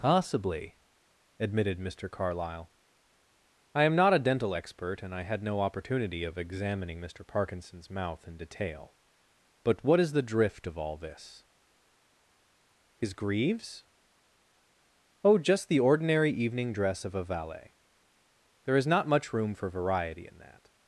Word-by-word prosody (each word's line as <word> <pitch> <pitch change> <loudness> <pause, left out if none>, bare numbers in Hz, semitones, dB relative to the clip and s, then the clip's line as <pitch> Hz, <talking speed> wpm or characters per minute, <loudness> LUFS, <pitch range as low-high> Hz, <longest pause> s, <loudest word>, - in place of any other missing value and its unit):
"Possibly," 145 - +1 0.6
admitted 105 -3 0
Mister 95 +1 -8
Carlyle. 85 -3 -5 1.0
"I 150 - +6
am 155 +1 +5
not 185 +2 +8
a - - +5
dental 130 -7 +1
expert 90 +2 -7
and 95 -1 -10
I 90 0 -6
had 105 +2 -4
no 105 -1 -2
opportunity 100 -2 -2
of 85 0 -6
examining 95 -1 -5
Mister 85 -1 -14
Parkinson's 90 -4 -6
mouth 85 -5 -7
in 85 -1 -16
detail. 85 -1 -9 0.7
But - - +2
what 160 +7 +6
is 170 -4 +3
the 145 -1 +3
drift 110 -5 0
of 85 -2 -9
all 75 -1 -6
this?" - - -15 1.5
"His 110 -4 -5
greaves?" 115 - -2 1.4
"Oh, 210 +1 +10
just 195 +3 +2
the 150 -7 +4
ordinary 155 +3 +5
evening 120 0 -2
dress 95 -3 -1
of - - -8
a 95 -2 -4
valet. 80 -3 -8 0.9
There 130 +1 +3
is 135 +1 +3
not 170 0 +4
much 145 -1 +2
room 110 -2 -1
for 100 0 -6
variety 90 -2 -2
in - - -20
that." - - -24
100 Hz, 145 wpm, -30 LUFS, 90-130 Hz, 1.5 s, Oh